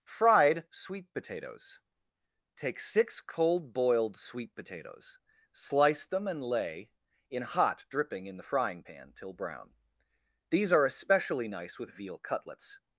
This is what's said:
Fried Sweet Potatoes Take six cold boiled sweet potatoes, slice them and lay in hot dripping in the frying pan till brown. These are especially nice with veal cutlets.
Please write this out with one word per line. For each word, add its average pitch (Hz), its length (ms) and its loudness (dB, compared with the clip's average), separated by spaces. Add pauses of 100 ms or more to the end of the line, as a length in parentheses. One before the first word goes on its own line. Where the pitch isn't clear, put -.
Fried 165 680 6
Sweet - 420 -10
Potatoes 67 680 -10 (760)
Take - 240 -6
six - 420 0
cold 165 520 0
boiled 117 440 2
sweet - 380 -10
potatoes, - 640 -14 (320)
slice 147 540 4
them 196 220 -2
and 160 160 -6
lay 104 480 -2 (380)
in 123 140 -6
hot 127 460 0
dripping 107 380 -4
in 95 100 -12
the 87 60 -14
frying 107 400 -4
pan 69 320 -18
till 95 200 -12
brown. 73 380 -10 (760)
These 185 240 2
are 147 120 6
especially 135 600 2
nice 87 300 -8
with 110 160 -10
veal 92 240 -10
cutlets. - 640 -6 (180)